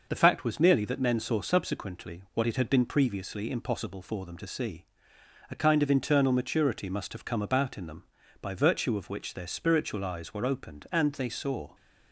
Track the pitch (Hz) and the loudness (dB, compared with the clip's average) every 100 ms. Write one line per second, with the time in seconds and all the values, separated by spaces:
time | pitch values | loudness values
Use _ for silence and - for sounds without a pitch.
0 | _ - 170 - 120 - 175 135 104 127 | _ 4 4 6 -4 4 6 6 2 0
1 | 127 117 - 110 - 180 - - 101 90 | 2 0 0 -2 2 0 0 -6 -6 -8
2 | - 87 - - 117 113 117 131 120 147 | -10 -12 -6 -2 0 0 2 2 4 2
3 | 131 98 95 104 110 123 - 113 104 95 | 2 0 -6 -6 -4 -4 -4 -4 -4 -10
4 | - 104 90 85 98 - 117 82 _ _ | -6 -6 -6 -10 -10 -6 -6 -6 _ _
5 | _ - - - - - 156 151 143 139 | _ -20 -20 -20 -16 0 4 4 4 4
6 | - 143 135 127 123 160 147 - 95 98 | 4 4 4 2 0 2 2 0 -4 -4
7 | - 107 - 113 104 131 135 - 82 82 | -6 -10 -4 -4 0 0 0 -4 -10 -10
8 | - _ _ - 104 95 147 - - 104 | -16 _ _ -10 -8 2 2 2 0 -2
9 | - 101 - - 87 - 165 165 - 104 | -2 -8 -6 -10 -8 -4 2 2 0 -4
10 | 95 87 82 104 123 135 - 73 - 165 | -4 -4 -6 -2 -2 -2 -6 -14 -4 0
11 | 147 143 123 - 139 117 73 - _ _ | 0 0 -6 -4 -6 -6 -8 -16 _ _
12 | _ | _